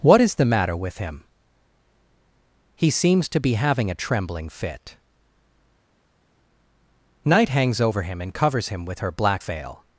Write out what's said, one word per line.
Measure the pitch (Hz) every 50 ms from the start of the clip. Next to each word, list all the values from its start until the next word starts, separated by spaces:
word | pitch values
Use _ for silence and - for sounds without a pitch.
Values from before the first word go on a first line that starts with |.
What | - 139 185 233
is | 247 208 -
the | - 143
matter | 117 117 107 92 87 85
with | 85 95 90 -
him? | - 101 80 76 71 - _ _ _ _ _ _ _ _ _ _ _ _ _ _ _ _ _ _ _ _ _ _ _ _ _ _ _ _ _ _
He | _ 165 156
seems | - - - 170 185 185 160 -
to | - 160
be | 127 135 117
having | 104 135 147 139 123 110 98
a | 87
trembling | - - - 127 104 95 85 87 82 78 80
fit. | - - - 85 - - _ - - _ _ _ _ _ _ _ _ _ _ _ _ _ _ _ _ _ _ _ _ _ _ _ _ _ _ _ _ _ _ _ _ _ _ _ _ _ _ _ _ _ _ _ _ _
Night | _ 147 165 208 240 -
hangs | 131 143 131 127 113 107
over | 117 113 98 101
him | 85 90 92 87
and | 87 92
covers | - - 151 151 135 120 - -
him | 104 90 87
with | 90 92 -
her | - 92
black | 82 - 107 101 98 92
veil. | - - 85 78 67 62 - - _ _ _